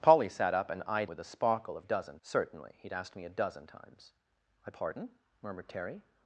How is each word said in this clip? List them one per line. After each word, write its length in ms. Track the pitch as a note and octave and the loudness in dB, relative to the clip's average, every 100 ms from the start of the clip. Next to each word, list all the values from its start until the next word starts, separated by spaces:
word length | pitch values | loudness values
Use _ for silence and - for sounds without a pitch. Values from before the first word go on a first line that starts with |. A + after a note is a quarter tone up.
Polly 280 | - D#3+ G2 | 10 8 6
sat 260 | - F#2+ | 0 2
up 160 | F#2 G2+ | 2 0
and 100 | F#2 - | -6 -2
eyed 240 | G#2+ G#2 | -2 -2
with 140 | D#2+ | -6
a 80 | E2 | -14
sparkle 480 | - A#2 A2+ - E2 | 0 2 2 -2 -12
of 100 | |
dozen. 360 | - G2+ E2+ D2 | -2 -4 -4 -16
"Certainly, 540 | - C3+ F2 E2 B1 - | -2 0 0 -6 -16 -16
he'd 160 | - | -10
asked 220 | F#2 F#2 | -8 -8
me 100 | G2 | -12
a 40 | F2 | -10
dozen 360 | F#2+ G2 D2 | -2 -2 -4
times." 480 | D2 - - - - _ _ _ _ _ - | -18 -20 -20 -20 -20 _ _ _ _ _ -18
"I 40 | |
pardon!" 380 | - E2+ G#2 A#3+ _ _ _ | -6 -6 -6 -12 _ _ _
murmured 260 | G#2 F#2 - | -12 -10 -10
Terry. 320 | G2 F2+ F#3 _ _ | -8 -8 -10 _ _